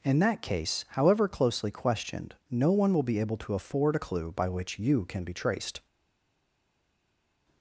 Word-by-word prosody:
In 135 0 +3
that 205 +6 +3
case, 80 -1 -2
however 195 +10 +5
closely 125 - 0
questioned 115 +1 -3 0.2
no 130 +7 +3
one 200 0 +4
will 155 -6 +3
be 120 -4 -1
able 110 +1 -2
to 105 - -6
afford 140 +10 0
a - - +1
clue 85 - -4
by 90 +2 -2
which 90 +1 -5
you 125 +1 +2
can 95 -1 -7
be 90 +1 -9
traced." - - -3
120 Hz, 165 wpm, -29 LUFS, 95-150 Hz, 0.2 s, however